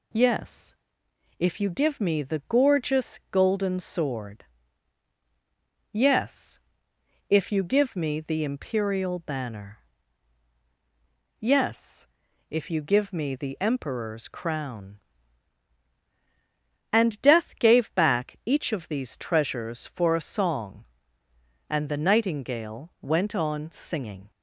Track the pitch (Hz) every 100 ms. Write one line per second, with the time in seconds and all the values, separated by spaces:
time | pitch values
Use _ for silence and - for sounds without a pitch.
0 | _ 214 247 220 - - - _ _ _
1 | _ _ _ _ 175 - 202 170 302 -
2 | 185 156 135 160 _ 240 277 285 - 269
3 | - - _ 190 185 190 190 185 - -
4 | 147 117 104 98 - _ _ _ _ _
5 | _ _ _ _ _ _ _ _ _ 208
6 | 269 226 95 - - - _ _ _ _
7 | _ _ _ 202 - 202 180 269 277 185
8 | 160 151 156 160 147 139 - 220 202 196
9 | 185 180 156 135 123 110 101 107 _ _
10 | _ _ _ _ _ _ _ _ _ _
11 | _ _ _ _ 220 285 143 - - -
12 | - _ _ _ _ 156 - 160 147 202
13 | 202 170 143 131 135 135 208 247 151 123
14 | 113 110 - - 170 156 143 110 98 104
15 | _ _ _ _ _ _ _ _ _ _
16 | _ _ _ _ _ _ _ _ _ 226
17 | 233 - 277 330 - - 220 247 226 -
18 | 156 123 127 - - 277 - 196 - 143
19 | 131 - - 165 143 127 113 117 - -
20 | 170 165 - - 185 135 101 101 - _
21 | _ _ _ _ _ _ _ 151 147 147
22 | 160 220 208 147 131 117 110 110 160 _
23 | 139 160 202 208 156 151 156 - - 156
24 | 113 98 101 _